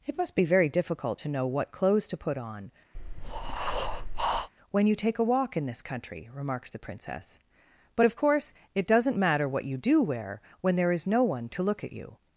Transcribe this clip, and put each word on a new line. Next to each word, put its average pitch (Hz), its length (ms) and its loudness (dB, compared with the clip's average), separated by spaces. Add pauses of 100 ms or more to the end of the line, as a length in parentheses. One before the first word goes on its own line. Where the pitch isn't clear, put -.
It 277 120 -6
must 349 180 -2
be 190 100 4
very 170 240 4
difficult 160 500 -2
to - 120 -6
know 135 160 -2
what 131 280 -4
clothes 202 340 2
to 170 100 -6
put 147 200 -4
on, 110 340 -10 (2000)
when 202 160 4
you 214 80 4
take 220 240 -2
a 233 60 2
walk 254 320 0
in 147 100 -2
this 120 140 -4
country," 110 540 -10
remarked 139 380 -6
the 117 60 -12
Princess.'' - 600 -10 (580)
But, 233 100 8
of 226 120 4
course, 294 400 2 (200)
it 196 140 0
does 233 180 6
n't 254 120 2
matter 151 320 2
what 135 160 -2
you 135 100 -2
do 277 260 4
wear 110 380 -2 (220)
when 185 140 2
there 175 180 4
is 170 120 -2
no 226 180 4
one 123 260 0
to - 140 -4
look 208 200 0
at - 80 -10
you - 260 -12 (180)